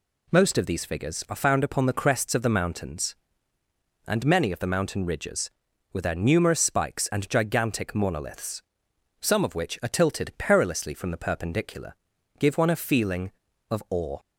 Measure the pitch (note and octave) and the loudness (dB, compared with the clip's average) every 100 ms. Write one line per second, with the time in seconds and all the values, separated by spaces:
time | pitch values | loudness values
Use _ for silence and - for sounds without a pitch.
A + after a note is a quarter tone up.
0 | _ _ _ E3+ G3 - F#2 E2 - D#2 | _ _ _ 4 6 2 0 -4 -4 -6
1 | D2+ E2+ - - C#3+ C#3 C#3 - C3 - | -6 -8 -10 0 2 2 2 0 0 2
2 | D3 B2+ - C3+ A#2+ G#2 F2 - C2+ D#2 | 0 0 -2 0 2 2 0 -4 -10 -6
3 | - - _ _ _ _ _ _ _ _ | -8 -8 _ _ _ _ _ _ _ _
4 | - A2 B2+ F3+ B2 E2+ F#2 F#2 G2 G2+ | -4 0 4 4 2 -2 -2 0 -2 -2
5 | F2 D#2 - - - _ _ _ _ F#2+ | -2 -4 -6 -8 -8 _ _ _ _ -4
6 | F2 E2+ A2+ E3+ E3+ D#3+ - G#2 D2 - | -2 2 4 6 4 2 0 0 -2 -4
7 | - G#2 G2 B2 G#2+ A#2+ A2+ - - G#2+ | -4 -4 0 0 2 0 0 -4 -4 0
8 | G2+ D#2+ C2 - - - _ _ _ _ | 0 -2 -8 -10 -12 -12 _ _ _ _
9 | _ _ - G#3 C3 E2 E2 - A#2+ - | _ _ 0 0 0 -2 -6 -6 -6 2
10 | D#3+ - E2 - - G3+ G2+ D#2+ - D2 | 2 2 -8 -6 4 4 4 -2 -6 -6
11 | F#2 E2 - F2 F2 E2+ - - - - | -6 -4 -4 -4 -2 -4 -6 -12 -16 -18
12 | _ _ _ _ D3 C#3+ E3 E3 - C3+ | _ _ _ _ 0 4 2 0 2 2
13 | G2+ F2+ F#2 _ _ _ _ G#2+ - F2+ | 2 -2 -6 _ _ _ _ -6 -2 -4
14 | D#2 C#2+ _ | -2 -8 _